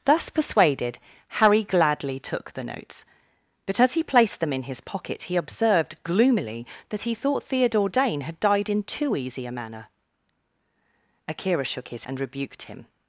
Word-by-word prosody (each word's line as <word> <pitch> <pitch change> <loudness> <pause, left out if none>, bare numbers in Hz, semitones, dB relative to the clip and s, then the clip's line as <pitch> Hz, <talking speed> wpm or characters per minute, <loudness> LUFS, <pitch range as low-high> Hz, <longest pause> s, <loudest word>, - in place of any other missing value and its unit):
Thus 295 +4 +5
persuaded, 135 - +3 0.3
Harry 215 0 +5
gladly 150 -8 +1
took - - -7
the - - -7
notes, - - -8 0.6
but 195 +2 -1
as 250 +1 +6
he 325 - +1
placed 240 -8 +4
them 165 -3 -1
in 130 -1 -3
his 130 0 -7
pocket 195 - -7
he 180 - -5
observed 170 -1 +1
gloomily 175 - +2 0.2
that 210 -1 -4
he 235 0 -1
thought 275 +5 -1
Theodore 235 -6 +2
Dane 250 - +1
had 160 +4 -9
died 205 0 +2
in 210 0 0
too 280 +3 -1
easy 130 -1 -5
a 120 - -7
manner. 110 -3 -9 1.4
Akira 175 -7 -1
shook 125 -1 -5
his 120 -2 -9
and 135 +1 -7
rebuked 135 0 -6
him. - - -15
180 Hz, 165 wpm, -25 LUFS, -, 1.4 s, as